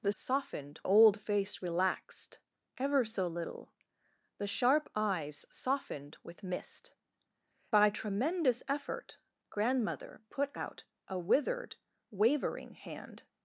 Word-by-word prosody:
The 200 - +3
softened 205 - -3
old 215 +2 +8
face 205 -2 -1
relaxed, 180 +2 0 0.4
ever 275 0 +3
so 215 -5 0
little, 170 0 -6 0.6
the 205 - -3
sharp 260 +8 +3
eyes 185 -9 0
softened 205 - -3
with 170 +4 -12
mist, 185 -1 -4 0.8
by 210 -1 +6
tremendous 245 - +1
effort, 285 - -4 0.3
Grandmother 225 0 -1
put 280 0 -1
out - - -6 0.2
a 185 -1 -3
withered, 300 - +1 0.3
wavering 225 +8 +1
hand. - - -10
215 Hz, 105 wpm, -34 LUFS, 190-265 Hz, 0.8 s, old